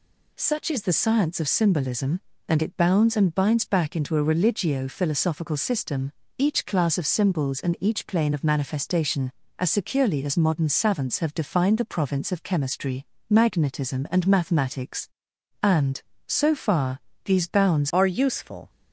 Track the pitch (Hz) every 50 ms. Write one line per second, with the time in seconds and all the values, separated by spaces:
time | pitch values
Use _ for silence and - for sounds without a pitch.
0 | _ _ _ _ _ _ _ - - - 302 311 - - 311 226 - 190 160 -
1 | - 220 226 233 185 156 - - 156 - - - 220 208 180 151 135 131 123 -
2 | 135 131 160 190 _ - - _ _ - 165 147 156 - _ - 170 175 185 202
3 | 220 226 - 220 196 175 - 190 190 208 233 226 - _ 214 185 160 151 - 165
4 | 147 - 160 151 147 151 156 165 180 233 226 - - 165 139 135 131 131 - -
5 | 185 156 147 - - 175 156 - 165 - 156 143 - - 247 214 - - 147 131
6 | 135 139 _ - - - _ - 277 294 - - - - - 185 175 165 - -
7 | 156 - - - 208 202 180 160 143 139 135 - - 175 170 - 175 208 214 -
8 | - - - 170 151 147 147 139 156 151 151 147 143 - - 143 - - 180 170
9 | 151 - - 143 131 127 _ - - - _ - - - - - - - - 269
10 | 269 214 160 139 143 143 - 180 160 156 160 165 160 151 - - - 214 196 151
11 | 131 127 - - 170 147 - - 151 - - 180 175 196 220 214 240 _ - -
12 | 147 127 143 135 - - 185 165 _ - 190 160 135 131 - - - 135 127 131
13 | - _ - - _ _ 208 220 233 226 - 175 151 135 - - 135 - 135 127
14 | 139 - - 180 165 190 196 185 170 - 175 156 135 131 - 135 127 - - -
15 | - _ _ _ _ _ _ _ _ _ _ _ - 208 185 156 143 135 135 -
16 | _ _ - - _ - - - - 311 311 - - - 185 151 135 127 131 -
17 | _ - - _ _ - 190 185 170 - - 202 196 190 165 147 143 143 - 180
18 | 190 190 175 214 277 269 - - - - 104 87 85 - _ _ _ _